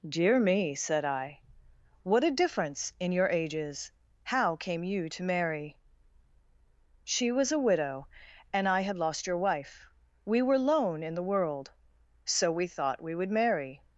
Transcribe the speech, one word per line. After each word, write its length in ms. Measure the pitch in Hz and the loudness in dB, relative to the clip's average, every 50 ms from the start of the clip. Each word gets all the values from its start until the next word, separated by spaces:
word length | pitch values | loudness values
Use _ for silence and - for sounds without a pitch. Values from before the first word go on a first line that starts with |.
| - 156 | -10 -6
"Dear 300 | - 165 170 190 254 262 | -2 2 4 4 4 4
me," 340 | 220 185 185 208 190 151 139 | 4 4 4 2 2 -2 -4
said 320 | 139 - - 160 151 143 | -4 -2 0 0 0 0
I, 360 | 143 139 131 131 143 147 - - - - - - - - - - _ _ _ | 0 -2 -2 -4 -8 -12 -18 -20 -20 -20 -20 -20 -20 -20 -20 -20 _ _ _
"what 220 | _ 185 202 240 269 | _ 2 2 4 4
a 80 | 339 | 2
difference 600 | 277 254 359 349 - 220 170 147 143 - - - - - | 2 2 0 0 2 -2 -4 -4 -4 -8 -10 -10 -6 -4
in 120 | 185 180 | -2 0
your 180 | 180 180 185 - | 2 2 2 2
ages! 640 | 175 170 165 156 156 156 151 147 143 - - - _ _ _ _ _ _ _ | 2 0 -2 -2 -4 -6 -6 -6 -8 -10 -12 -14 _ _ _ _ _ _ _
how 320 | - 247 262 233 175 165 | -2 0 2 2 2 0
came 280 | 160 - 190 175 165 175 | -2 -4 -4 -4 -2 -2
you 260 | 185 202 196 165 160 | -2 -2 -2 -2 -4
to 120 | - - | -6 -4
marry?" 560 | 180 185 180 175 175 165 156 151 147 151 - _ _ - - _ _ - _ - _ _ _ - _ _ _ _ _ _ _ _ _ _ _ _ _ | -2 -2 0 0 0 -2 -2 -4 -8 -12 -14 _ _ -20 -20 _ _ -20 _ -20 _ _ _ -20 _ _ _ _ _ _ _ _ _ _ _ _ _
"She 300 | - - - 254 240 240 | -6 -4 0 0 0 2
was 180 | 262 277 247 | 2 0 2
a 80 | 302 302 | 0 2
widow, 480 | 262 226 185 156 147 139 135 135 139 - - - - - - - - _ - | 4 4 4 2 2 -2 -4 -8 -12 -16 -20 -20 -20 -20 -20 -20 -12 _ -2
and 160 | 196 196 196 | 0 2 2
I 100 | 185 190 | 2 2
had 180 | 190 202 202 | 0 -2 -2
lost 300 | 175 165 160 151 - - | 0 0 -2 -2 -2 -4
your 100 | 185 180 | -2 -2
wife. 520 | 175 185 196 170 147 139 - - - - - _ _ _ _ _ _ _ | 0 2 0 0 0 -4 -12 -18 -20 -20 -20 _ _ _ _ _ _ _
We 180 | 202 220 240 | 0 2 2
were 160 | 254 254 269 | 4 4 4
lone 460 | 262 254 277 311 311 247 185 160 151 160 | 4 4 2 2 2 2 0 -2 -2 -4
in 120 | 160 165 | -6 -4
the 60 | 170 | -4
world, 500 | 180 185 202 196 180 156 147 139 135 - _ _ _ - _ _ _ _ _ _ _ | -2 0 0 0 0 0 -2 -6 -8 -12 _ _ _ -20 _ _ _ _ _ _ _
so 260 | - - - 185 170 | -4 0 2 2 2
we 160 | 165 175 180 | 2 0 -2
thought 360 | 175 - - 143 135 127 - | -4 -2 -2 -2 -2 -2 -2
we 120 | 165 165 165 | -6 -6 -4
would 160 | 170 185 190 | -4 -2 0
marry." 520 | 214 220 233 240 208 156 139 131 135 - _ _ _ | 0 2 2 2 0 0 -4 -8 -12 -16 _ _ _